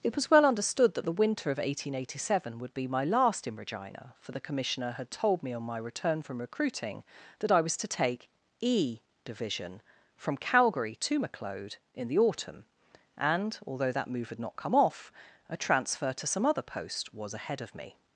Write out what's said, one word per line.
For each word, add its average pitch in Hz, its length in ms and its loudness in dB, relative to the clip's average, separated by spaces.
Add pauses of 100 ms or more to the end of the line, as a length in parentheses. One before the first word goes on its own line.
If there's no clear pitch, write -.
It 233 120 0
was - 160 2
well 302 140 10
understood 233 500 4
that - 100 -4
the 170 60 0
winter 214 400 2
of 139 80 0
eighteen 143 340 -2
eighty 131 340 -6
seven - 300 0
would 120 160 -8
be 131 140 -4
my 131 180 0
last 226 400 2
in 113 100 -4
Regina, 107 640 -10
for - 120 -12
the - 80 -8
Commissioner 127 540 -2
had 120 180 -8
told 196 320 2
me 131 100 -4
on 117 80 -4
my 117 160 -4
return 156 460 -2
from 123 180 -6
recruiting 120 640 -4 (340)
that 214 140 0
I 175 100 8
was 165 160 -2
to - 100 -6
take" 127 440 0 (300)
E" 185 360 2 (280)
Division, 104 540 -6 (380)
from 143 200 -2
Calgary 165 580 4
to - 240 0
Macleod, 101 560 -6 (180)
in 123 140 -6
the 131 100 0
autumn, 190 480 0 (500)
and, 175 520 0
although 131 240 0
that 123 180 -2
move 120 200 -4
had 113 100 -8
not 113 160 -6
come 156 180 -4
off, 247 380 4 (400)
a 165 60 -6
transfer 135 560 2
to - 120 -8
some 196 220 0
other 302 160 2
post - 500 -8
was 107 220 -8
ahead 135 260 -6
of 117 140 -10
me. - 200 -12 (200)